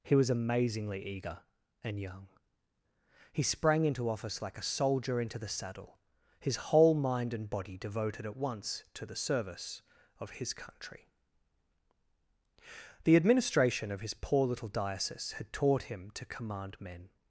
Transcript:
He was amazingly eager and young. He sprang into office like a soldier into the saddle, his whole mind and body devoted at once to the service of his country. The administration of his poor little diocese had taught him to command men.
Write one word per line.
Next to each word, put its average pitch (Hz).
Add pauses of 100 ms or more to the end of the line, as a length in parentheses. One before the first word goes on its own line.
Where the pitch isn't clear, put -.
He -
was 135
amazingly 117
eager 92 (440)
and 104
young. 95 (1040)
He 147
sprang 156
into 120
office 110
like 98
a 104
soldier 131
into 113
the 104
saddle, - (400)
his 131
whole 160
mind 127
and 107
body 95
devoted 107
at 104
once 131 (120)
to -
the 123
service - (380)
of 101
his -
country. - (2000)
The 160
administration 160
of 98
his 107
poor 139
little 120
diocese 98
had -
taught 139
him 98
to -
command 98
men. 90 (200)